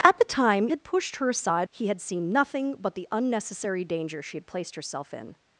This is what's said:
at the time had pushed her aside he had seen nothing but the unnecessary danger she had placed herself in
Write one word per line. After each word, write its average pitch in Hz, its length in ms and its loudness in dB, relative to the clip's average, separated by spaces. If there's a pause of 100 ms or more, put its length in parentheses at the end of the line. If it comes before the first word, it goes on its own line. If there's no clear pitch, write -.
at 359 140 8
the - 80 4
time 220 420 4
had 302 160 -2
pushed - 320 -2
her 262 120 0
aside 180 400 0
he 214 200 -4
had 196 120 -2
seen 175 300 -2
nothing 269 480 0
but 190 160 -4
the 180 160 -8
unnecessary 214 720 -2
danger 160 400 -4
she - 140 -10
had - 100 -10
placed - 300 -8
herself 143 360 -8
in 117 220 -12 (240)